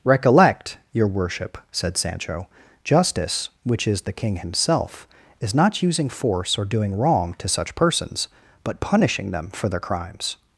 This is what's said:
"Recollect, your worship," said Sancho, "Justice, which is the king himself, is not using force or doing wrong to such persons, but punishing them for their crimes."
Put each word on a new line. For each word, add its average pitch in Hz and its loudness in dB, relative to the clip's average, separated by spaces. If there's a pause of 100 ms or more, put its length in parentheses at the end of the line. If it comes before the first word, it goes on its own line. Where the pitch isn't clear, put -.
"Recollect, 131 6 (140)
your 110 2
worship," 92 -4 (140)
said 87 -4
Sancho, 87 -6 (340)
"Justice, - 0 (120)
which 120 -2
is 104 0
the - -8
king 104 -4
himself, - -2 (340)
is 101 -4
not 180 2
using 160 0
force 92 -2
or 104 -2
doing 104 -2
wrong 101 0
to - -8
such - -4
persons, - -2 (340)
but - -6
punishing - 2
them 87 -6
for - -4
their 92 -2
crimes." - -6 (200)